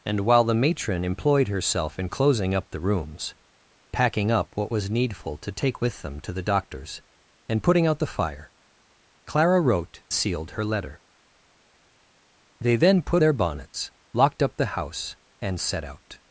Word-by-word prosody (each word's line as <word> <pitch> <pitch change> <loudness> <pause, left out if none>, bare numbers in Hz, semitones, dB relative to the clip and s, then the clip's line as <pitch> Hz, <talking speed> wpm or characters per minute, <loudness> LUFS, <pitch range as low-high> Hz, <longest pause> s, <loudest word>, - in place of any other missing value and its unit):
And 105 -1 -1
while 120 +3 +6
the 115 0 +1
matron 115 - +1
employed 135 +10 +2
herself 95 -5 -1
in 95 -1 -3
closing 100 -4 +2
up 95 - -3
the - - -7
rooms, 85 -4 -3 0.6
packing 115 -3 +1
up 115 -3 0
what 105 +2 -3
was 105 -3 -2
needful 110 -10 -2
to 105 - -8
take 120 +6 -2
with 120 0 -2
them 70 +1 -9
to - - -8
the 95 0 -5
doctor's 95 -9 -3 0.5
and 110 -1 0
putting 175 -2 +5
out 155 -1 +1
the 155 - 0
fire, 75 - -5 0.7
Clara 170 +4 +4
wrote 115 - 0
sealed 80 +3 -1
her 110 - -3
letter. 105 -4 -4 1.6
They 120 0 +3
then 180 +7 +6
put 170 +2 +2
their 155 -1 +6
bonnets, 85 - -3 0.2
locked - - +4
up - - -1
the - - -1
house, - - -5 0.3
and 95 -3 -3
set - - -2
out. - - -16
105 Hz, 165 wpm, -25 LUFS, 90-125 Hz, 1.6 s, while